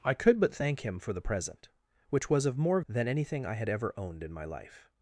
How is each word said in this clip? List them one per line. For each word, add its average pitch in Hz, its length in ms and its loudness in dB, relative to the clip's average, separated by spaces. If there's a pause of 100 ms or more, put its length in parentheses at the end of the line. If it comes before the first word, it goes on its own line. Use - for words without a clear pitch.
I 131 120 0
could 233 240 6
but 180 120 6
thank 143 280 -2
him 95 180 -6
for 101 160 -6
the 90 80 -4
present, - 520 -4 (380)
which - 220 0
was 143 160 4
of 127 100 0
more 170 300 2
than 117 220 0
anything 143 380 -2
I 101 80 -4
had 107 140 -2
ever 104 300 -2
owned 85 240 -6
in 80 80 -8
my 80 140 -8
life. 73 460 -12 (100)